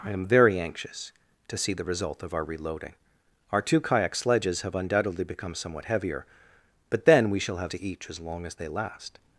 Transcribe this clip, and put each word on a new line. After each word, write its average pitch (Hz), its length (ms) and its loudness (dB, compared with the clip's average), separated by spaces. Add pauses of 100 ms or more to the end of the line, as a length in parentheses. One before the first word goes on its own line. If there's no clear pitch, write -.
I 104 80 -8
am 92 140 -2
very 110 340 8
anxious - 520 -10 (360)
to 110 100 -6
see - 160 -2
the 87 100 -6
result 87 400 -4
of 87 100 -8
our 80 100 0
reloading. 78 500 -6 (580)
Our 104 100 2
two 160 180 4
kayak 113 360 2
sledges 107 460 2
have 92 120 -4
undoubtedly 95 500 0
become 87 300 -8
somewhat 80 320 -10
heavier, 92 400 -2 (640)
but 117 160 -2
then 127 240 8
we 98 100 0
shall 95 180 -4
have 90 160 -6
to 87 120 -8
each 92 280 -8
as 78 100 -12
long 85 260 -8
as 82 100 -10
they 85 120 -8
last. - 520 -8 (200)